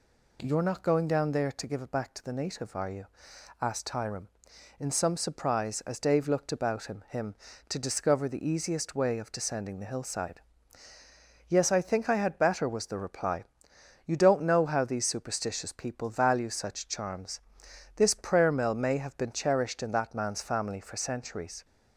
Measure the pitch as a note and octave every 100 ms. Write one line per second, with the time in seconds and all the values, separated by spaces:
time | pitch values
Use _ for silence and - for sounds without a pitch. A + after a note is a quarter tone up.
0 | _ _ _ _ B2+ D3+ F3+ F#3 - E3
1 | E3 D#3+ D3+ D3 C#3 - B2 C#3 B2+ C#3
2 | B2+ - - B2 E3 - A#2 F#2+ F#2+ G2
3 | F#2+ _ - - - - A#2+ - - B2+
4 | A2 G2+ G2 _ _ - - - C#3+ -
5 | E3+ E3+ - - C#3 A#2 G#2+ - - B2
6 | D3 D3 C#3+ C#3+ - - A#2 A2 - G2+
7 | - B2 A2 G#2 - - _ C#3+ C3 -
8 | - C#3+ C3+ B2+ D3+ D#3+ E3+ D#3+ - C#3
9 | B2+ A2+ A2 - - A2+ G2+ F#2+ G2+ B2+
10 | B2+ G#2 F2 - _ _ _ - - -
11 | - - - _ _ F3+ F3 F#3+ - A3+
12 | A3+ A3 G3+ - D#3+ F#3 C3+ A2+ - G2+
13 | F#2 - G2 F2 - _ - - - -
14 | - D#3+ F#3 F#3+ D#3+ E3+ D3+ D3 B2 B2
15 | - A#2 - - A#2 - - - B2 -
16 | A2+ A2 B2+ B2 A2+ - G#2 - - -
17 | G#2 F#2 F#2+ - _ - - - - -
18 | G#3+ - - F3+ E3 C#3+ A#2 A2 B2+ C#3
19 | C#3 - B2 - D3 C3+ A#2+ - A#2 A2+
20 | A2+ A2 G#2+ G#2 - A#2 G#2 G2 - -
21 | - B2 - G#2 E2+ - _ _ _